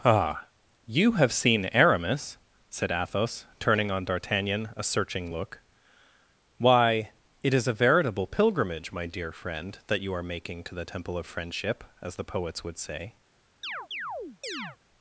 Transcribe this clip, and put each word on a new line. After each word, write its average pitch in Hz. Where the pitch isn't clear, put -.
"Ah, 95
you 170
have 156
seen 110
Aramis?" 123
said 95
Athos, 95
turning 107
on 95
D'Artagnan 101
a 107
searching 92
look. 82
"Why, 117
it 135
is 127
a 120
veritable 123
pilgrimage, 110
my 87
dear 82
friend, 87
that 104
you 98
are 87
making 85
to -
the 87
Temple 87
of 85
Friendship, 87
as -
the -
poets 87
would 85
say." 85